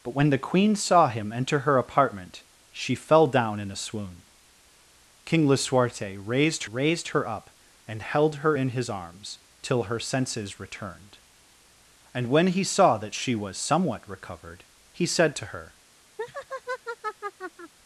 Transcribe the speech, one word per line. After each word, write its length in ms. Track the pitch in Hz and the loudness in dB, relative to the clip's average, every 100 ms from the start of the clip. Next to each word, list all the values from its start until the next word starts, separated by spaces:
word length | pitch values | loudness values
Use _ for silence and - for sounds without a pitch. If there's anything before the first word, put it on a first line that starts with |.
But 120 | 123 | -4
when 140 | 127 147 | 2 4
the 80 | 135 | 4
queen 380 | - 185 208 | 2 4 4
saw 320 | 202 - 180 147 | 2 4 6 6
him 240 | 110 104 | 2 -6
enter 280 | 117 127 147 | -4 0 0
her 180 | 135 135 | 4 2
apartment 680 | - - 131 101 87 - - _ _ | 4 2 2 0 -14 -18 -20 _ _
she 240 | - - | -12 -4
fell 320 | 123 - 156 156 | -6 6 6 8
down 320 | 123 113 104 | 4 0 -4
in 120 | 101 | -8
a 40 | |
swoon. 480 | 95 - 110 98 87 - _ _ _ _ _ _ _ _ _ | -8 -8 -10 -10 -16 -20 _ _ _ _ _ _ _ _ _
King 220 | - 165 147 | -2 2 4
Lisuarte 720 | 135 - 127 120 - 104 98 | 2 4 2 2 -2 -10 -10
raised 480 | 98 127 156 151 | -4 0 0 -2
raised 460 | - 117 147 165 - | -8 -2 -2 -2 -2
her 180 | 151 110 | -4 -2
up 240 | 101 - _ _ _ - | -8 -12 _ _ _ -14
and 140 | 110 | -12
held 340 | - 147 156 147 | -2 2 2 2
her 200 | 156 | 0
in 160 | 143 131 | 0 0
his 200 | 123 117 | -2 -4
arms 480 | 101 85 92 104 - _ _ | -6 -10 -16 -18 -18 _ _
till 220 | - 127 | -2 -2
her 160 | 101 117 | 0 -6
senses 600 | - 135 127 120 101 - | -4 -2 -2 -6 -10 -12
returned; 580 | 95 - 101 82 101 - _ _ _ _ _ _ _ _ _ | -16 -12 -14 -14 -20 -20 _ _ _ _ _ _ _ _ _
and 160 | 127 117 | -6 2
when 180 | 147 185 | 2 4
he 160 | 180 | 0
saw 340 | 180 - 175 110 | -2 4 6 4
that 160 | 104 | -4
she 220 | - - 113 | -6 -4 -2
was 220 | 101 90 | -4 -8
somewhat 500 | - 151 175 101 - | 0 0 0 -4 -10
recovered, 560 | 95 - 90 85 85 - _ _ | -14 -14 -16 -16 -20 -20 _ _
he 140 | - 175 | -4 -2
said 300 | - 160 139 | 2 2 0
to 100 | 101 | -12
her. 280 | 90 80 _ _ _ _ - 480 571 523 523 480 494 - 466 427 - 370 _ 370 - 339 _ | -12 -14 _ _ _ _ -14 -12 -12 -12 -12 -10 -10 -10 -10 -10 -10 -14 _ -16 -14 -20 _